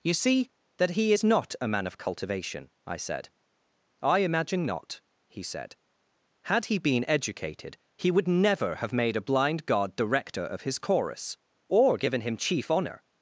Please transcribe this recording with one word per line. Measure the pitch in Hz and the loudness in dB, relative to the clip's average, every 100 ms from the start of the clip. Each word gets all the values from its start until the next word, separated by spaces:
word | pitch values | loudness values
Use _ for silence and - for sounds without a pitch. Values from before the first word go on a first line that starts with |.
You | 170 | 0
see | 175 254 262 247 _ _ - | 0 2 2 0 _ _ -2
that | 180 | 0
he | 180 220 | 2 4
is | 208 | 4
not | 214 214 - - | 6 4 2 -4
a | 117 | 0
man | 104 92 | 0 -2
of | - | -4
cultivation, | - 90 95 98 - 76 67 _ - | -6 -4 -4 -4 -4 -10 -12 _ -12
I | 87 | -10
said. | - 71 - _ _ _ _ _ _ _ | -6 -8 -8 _ _ _ _ _ _ _
I | 135 185 | 0 2
imagine | 185 165 160 185 | 2 0 0 -2
not, | 147 85 - - _ _ _ | -2 -4 -8 -18 _ _ _
he | - | -14
said; | 90 80 57 - _ _ _ _ _ _ | -10 -10 -12 -18 _ _ _ _ _ _
had | - 214 - | -2 -2 0
he | 202 | 0
been | 156 123 123 | 2 2 2
educated | 151 110 - 78 76 80 - _ _ | 0 -2 -6 -8 -8 -14 -16 _ _
he | 180 | 2
would | 180 175 | 2 4
never | 180 202 196 98 78 | 4 4 2 -2 -2
have | 113 | -2
made | 120 117 110 | 0 0 0
a | |
blind | 104 135 143 160 - | 0 2 2 -2 0
god | 110 98 - | 0 0 -2
director | 107 135 - - | 0 0 -2 -8
of | 85 92 | -6 -6
his | 135 127 | -6 -6
chorus, | - 180 87 - - - _ _ _ | 0 0 0 -6 -12 -14 _ _ _
or | 196 262 113 | 4 4 4
given | 131 123 | 0 -2
him | 113 113 | -2 -4
chief | - 170 - | -2 -2 0
honour. | 165 131 - _ _ | 0 0 -8 _ _